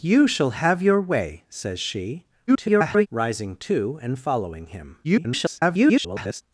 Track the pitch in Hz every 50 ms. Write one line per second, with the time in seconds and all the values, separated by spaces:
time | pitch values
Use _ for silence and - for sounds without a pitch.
0 | - 165 214 277 294 254 - - 156 127 110 - 160 165 185 175 185 196 196 202
1 | 190 180 170 117 90 76 78 82 _ _ - - - 104 92 90 - - - 104
2 | 90 101 135 175 _ _ _ _ _ - 262 - - 220 208 208 160 - - 208
3 | 208 - - 117 113 113 113 113 107 98 92 _ - - 202 135 98 110 147 160
4 | - 120 131 131 - 147 135 117 95 87 80 80 80 80 90 92 76 69 80 _
5 | _ 151 185 - 170 117 127 - - 175 - - 165 180 170 185 240 - 220 -
6 | - - - - - 98 - - _ _